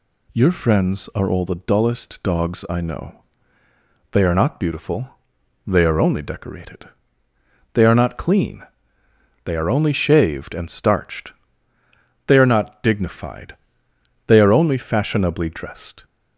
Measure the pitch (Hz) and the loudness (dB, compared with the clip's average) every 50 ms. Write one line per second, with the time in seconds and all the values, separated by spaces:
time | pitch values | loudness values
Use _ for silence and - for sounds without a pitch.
0 | _ _ _ _ _ _ _ 113 123 170 180 - - 117 107 101 92 92 95 95 | _ _ _ _ _ _ _ 2 2 2 2 0 0 2 2 2 2 0 -2 -4
1 | - - _ 104 98 95 95 92 90 90 90 87 _ - 101 104 113 117 120 - | -8 -6 _ -2 -2 0 0 -2 -2 -2 -4 -6 _ -2 0 0 2 0 -2 -4
2 | - _ - - - 98 87 85 85 85 87 - - - 87 87 85 82 73 - | -10 _ -16 -8 -4 -2 -2 0 -2 -2 -4 -8 -8 -6 -6 -4 -4 -6 -6 -8
3 | - - - _ _ _ _ _ _ _ _ _ _ _ _ _ _ _ _ _ | -10 -14 -16 _ _ _ _ _ _ _ _ _ _ _ _ _ _ _ _ _
4 | _ _ - 107 95 90 87 92 113 151 - _ - 82 80 80 - - 87 101 | _ _ 0 2 2 4 2 2 0 0 -2 _ -6 -6 -6 -6 -8 -8 -6 -6
5 | 127 - _ _ _ _ _ _ _ _ _ _ _ - 92 90 85 82 78 80 | -8 -12 _ _ _ _ _ _ _ _ _ _ _ 0 2 4 4 4 2 2
6 | 117 180 143 80 73 - - - - - 80 87 - - - _ - - _ _ | 0 0 0 -4 -6 -8 -10 -10 -12 -14 -14 -14 -16 -18 -20 _ -20 -20 _ _
7 | _ _ _ _ _ _ _ _ _ _ _ _ _ _ _ 120 113 113 117 120 | _ _ _ _ _ _ _ _ _ _ _ _ _ _ _ 4 4 6 6 4
8 | 123 123 - - - - 196 208 135 - - 101 - _ _ _ _ _ _ _ | 2 0 -2 -6 -2 0 0 0 0 -2 -8 -16 -20 _ _ _ _ _ _ _
9 | _ _ _ _ _ _ _ _ _ - 85 80 80 87 113 143 156 151 139 - | _ _ _ _ _ _ _ _ _ -6 -4 -2 -2 -2 0 0 0 -2 -2 -2
10 | - - 151 156 117 82 73 67 69 - - 82 85 85 - - - 107 104 - | 2 4 4 4 4 2 -2 -6 -10 -10 -10 -10 -8 -8 -10 -2 0 0 0 0
11 | - - - - _ - _ _ _ _ _ _ _ _ _ _ _ _ _ _ | -4 -12 -18 -18 _ -20 _ _ _ _ _ _ _ _ _ _ _ _ _ _
12 | _ _ _ _ _ - 143 135 131 127 117 107 101 - _ _ - 113 110 101 | _ _ _ _ _ 4 4 6 6 4 4 0 0 -4 _ _ 0 0 0 0
13 | 92 82 - - 85 69 50 50 - - - _ _ _ _ _ _ _ _ _ | -4 -8 -8 -12 -14 -14 -14 -16 -20 -20 -20 _ _ _ _ _ _ _ _ _
14 | _ _ _ _ _ - 113 110 104 98 107 135 170 160 135 127 - - 120 107 | _ _ _ _ _ 4 6 6 8 6 4 4 2 0 -2 -4 -4 -4 -4 -4
15 | 101 - - 104 95 87 82 90 85 80 - - - - - - - - - - | -4 -2 -2 -2 -2 -2 -2 -4 -6 -6 -6 -10 -14 -14 -16 -16 -16 -16 -18 -20
16 | - _ _ _ _ _ _ | -20 _ _ _ _ _ _